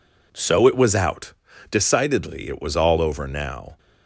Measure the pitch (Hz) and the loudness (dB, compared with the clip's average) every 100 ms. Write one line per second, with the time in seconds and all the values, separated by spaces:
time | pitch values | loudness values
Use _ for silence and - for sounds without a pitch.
0 | _ _ _ - - 90 127 123 120 101 | _ _ _ -8 0 4 6 6 2 2
1 | 85 - - _ _ - - 104 - 127 | 0 -4 -16 _ _ -20 -6 -2 2 2
2 | 147 120 - 76 - 67 76 80 82 82 | 2 -2 -4 -12 -10 -8 -4 0 2 2
3 | 80 78 69 73 69 65 - - _ _ | 0 -4 -8 -6 -8 -10 -16 -20 _ _